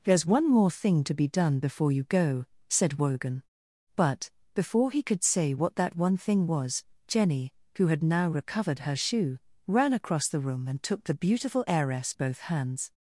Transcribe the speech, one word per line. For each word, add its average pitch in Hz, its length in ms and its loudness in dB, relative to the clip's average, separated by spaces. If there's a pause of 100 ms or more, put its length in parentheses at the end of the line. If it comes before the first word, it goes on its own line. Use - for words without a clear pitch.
"There's 180 220 4
one 269 240 4
more 214 220 6
thing 170 320 2
to 151 100 -2
be 147 140 0
done 151 320 2
before 143 320 0
you 135 140 0
go," 143 400 0 (240)
said 143 300 0
Wogan; 131 440 -2 (520)
but 143 360 0 (240)
before 226 340 0
he 285 140 -2
could 196 200 -2
say 151 300 0
what 139 220 -2
that 180 200 -2
one 180 220 2
thing 196 300 0
was, 139 360 -2 (240)
Jenny, 147 460 0 (240)
who 190 100 4
had 160 140 2
now 170 280 2
recovered 151 500 -2
her 139 160 -2
shoe, 147 420 -2 (300)
ran 254 260 2
across 175 340 -2
the 156 120 -2
room 131 280 -4
and 135 140 -6
took 208 220 -6
the 165 100 -2
beautiful 240 540 -2
heiress 135 460 -2
both 131 280 -4
hands. 131 520 -4 (160)